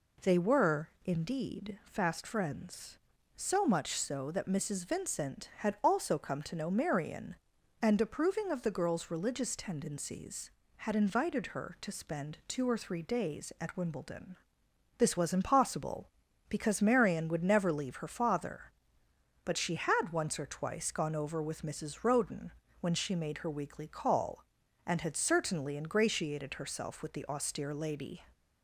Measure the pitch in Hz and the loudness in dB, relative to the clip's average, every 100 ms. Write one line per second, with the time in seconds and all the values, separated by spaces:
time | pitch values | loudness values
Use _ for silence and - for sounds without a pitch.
0 | _ _ 196 180 180 285 180 151 160 _ | _ _ 4 4 6 6 6 4 -2 _
1 | - 165 165 269 190 - 202 196 - - | -2 -2 0 -2 -4 -6 -10 -14 -8 0
2 | 175 165 - 226 160 - 180 - - - | 0 0 -4 -2 -2 -4 -10 -14 -16 -18
3 | _ _ _ - - 381 370 170 - - | _ _ _ -8 0 2 4 2 2 -4
4 | - 139 135 170 - 190 - 196 175 359 | -2 -4 -2 -4 0 0 0 -4 -2 -4
5 | 381 - 139 127 - - 214 - 302 392 | -2 -4 -4 -6 -14 -2 -2 4 4 4
6 | - 156 - 139 - 170 156 196 339 226 | 2 -2 0 -4 -4 -4 0 2 2 2
7 | 143 - - - _ _ _ _ 220 208 | 0 -8 -10 -14 _ _ _ _ 4 6
8 | 220 - 330 403 403 269 233 185 170 170 | 4 2 2 2 -2 0 -2 0 0 0
9 | - 165 208 247 240 - - 151 147 143 | -2 -2 -2 -2 -4 -4 -6 -6 -6 -8
10 | - - - - - _ _ _ - 214 | -8 -8 -10 -12 -14 _ _ _ -2 2
11 | 208 226 254 254 - 135 - - - - | 4 4 2 -2 -4 -8 -8 -10 -10 -10
12 | - 147 147 156 - - 254 226 - 175 | -8 -8 -6 -10 -8 -2 2 0 -2 -6
13 | 160 240 180 147 - - 165 - 175 143 | -2 -2 0 -4 -10 -8 -6 -2 -2 -4
14 | - - - 180 _ _ _ _ _ - | -10 -12 -12 -16 _ _ _ _ _ 4
15 | 233 175 170 185 - 277 240 147 - - | 4 4 2 2 6 6 6 0 -6 -8
16 | - _ _ _ _ 208 220 202 208 254 | -10 _ _ _ _ 0 0 4 6 8
17 | 220 165 160 165 175 208 190 147 139 - | 6 4 0 0 4 4 4 0 -2 -6
18 | 160 - 240 185 - - - _ _ _ | -10 0 2 2 0 -10 -16 _ _ _
19 | _ _ _ _ - 160 - 165 - 466 | _ _ _ _ -4 -2 -2 -2 2 2
20 | 220 165 156 - 143 - 131 165 - - | 2 -2 -2 -4 -8 -6 -6 -4 -4 -2
21 | 156 156 147 165 151 160 151 147 151 - | -2 -2 -2 -2 -4 -4 -6 -6 -10 -2
22 | 226 247 175 - 180 - _ _ 175 170 | 4 4 2 -6 -12 -16 _ _ -2 0
23 | - 180 156 151 165 147 143 - 151 - | -2 -2 -4 -4 -4 -4 -8 -10 -12 -4
24 | 262 147 - - _ _ _ _ - 175 | 2 2 2 -8 _ _ _ _ -2 0
25 | 165 - - 349 - 170 135 147 156 208 | 0 -2 2 2 2 -2 -2 -4 0 2
26 | 220 - 156 147 135 - 170 - - - | 4 2 -2 -4 -6 -8 -8 -6 -6 -6
27 | 156 147 - 143 - - 143 147 156 143 | -8 -8 -6 -4 -2 -2 -4 -2 -4 -4
28 | 139 - - _ _ _ | -6 -10 -16 _ _ _